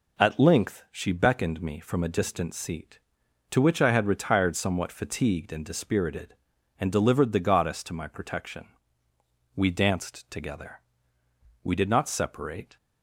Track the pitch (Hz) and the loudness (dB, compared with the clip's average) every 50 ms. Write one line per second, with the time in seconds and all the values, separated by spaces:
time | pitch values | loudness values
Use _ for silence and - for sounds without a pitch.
0 | _ _ _ - 101 107 - - 131 170 175 127 92 - - - - _ _ - | _ _ _ 2 2 2 6 6 6 6 6 6 4 0 -8 -18 -20 _ _ -6
1 | - 104 90 87 117 123 127 - - 82 80 82 90 78 73 80 - - - 90 | -4 -4 0 2 2 2 2 2 -2 -4 -4 -4 -6 -8 -8 -10 -10 -6 -4 -2
2 | 85 82 85 101 - - - - 87 82 - - - - 87 78 - _ - _ | -2 -2 -2 -2 -4 -2 -4 -6 -6 -6 -6 -10 -8 -8 -8 -10 -12 _ -20 _
3 | _ _ _ _ _ _ _ _ _ _ - 131 131 160 165 - 151 123 117 117 | _ _ _ _ _ _ _ _ _ _ 0 2 2 4 4 4 2 4 4 2
4 | 104 101 95 - - - 113 101 92 87 82 - - 98 90 90 87 - - - | 2 2 -2 -2 0 2 2 4 4 2 0 -2 -2 -2 -2 -2 -2 -6 -6 -10
5 | - - - - 135 117 92 82 - - 78 80 78 80 80 - - _ 110 101 | -8 -8 -2 0 0 0 0 -2 -4 -8 -10 -10 -10 -8 -10 -10 -6 _ 0 0
6 | 87 78 - - - _ - _ _ _ _ _ _ _ _ _ 95 95 101 104 | 0 -2 -4 -8 -12 _ -20 _ _ _ _ _ _ _ _ _ -4 0 2 4
7 | 104 120 127 139 143 117 104 101 85 104 98 90 82 80 76 - - - 90 80 | 4 4 4 4 4 4 2 0 2 4 2 4 2 0 -6 -8 -10 -10 -10 -8
8 | 78 80 _ - 95 - - 85 - - - 80 80 - _ _ _ _ _ _ | -10 -10 _ -12 -10 -8 -8 -10 -10 -10 -14 -14 -16 -18 _ _ _ _ _ _
9 | _ _ _ _ _ _ _ _ _ _ _ 98 98 95 87 87 98 101 95 82 | _ _ _ _ _ _ _ _ _ _ _ 0 0 0 2 2 2 2 2 0
10 | - - - - - _ - 80 73 76 73 - - - - - _ _ _ _ | -6 -14 -16 -20 -20 _ -14 -12 -10 -10 -12 -12 -16 -18 -18 -20 _ _ _ _
11 | _ _ _ _ _ _ _ _ _ - _ _ _ 90 87 95 98 95 113 131 | _ _ _ _ _ _ _ _ _ -20 _ _ _ -2 0 0 2 2 2 2
12 | 151 - - - 90 - - - 76 78 78 - - _ - _ _ _ _ _ | 2 0 -2 -4 -4 -4 -4 -12 -10 -10 -10 -12 -14 _ -20 _ _ _ _ _